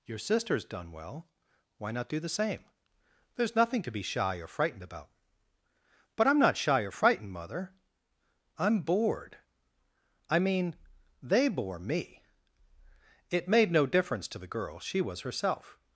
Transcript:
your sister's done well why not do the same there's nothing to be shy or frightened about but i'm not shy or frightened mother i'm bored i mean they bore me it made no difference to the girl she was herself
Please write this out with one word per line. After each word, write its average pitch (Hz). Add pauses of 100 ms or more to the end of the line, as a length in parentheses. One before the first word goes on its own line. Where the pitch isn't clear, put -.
your 113
sister's 202
done 87
well 85 (500)
why 107
not 120
do 151
the 160
same 208 (720)
there's 233
nothing 233
to 120
be 107
shy 95
or 82
frightened 147
about 82 (1040)
but 220
i'm 294
not 190
shy 139
or 101
frightened 110
mother 98 (840)
i'm 196
bored 170 (920)
i 165
mean 185 (460)
they 208
bore 104
me 123 (1040)
it 175
made 214
no 156
difference 131
to -
the 90
girl 85
she -
was 95
herself - (160)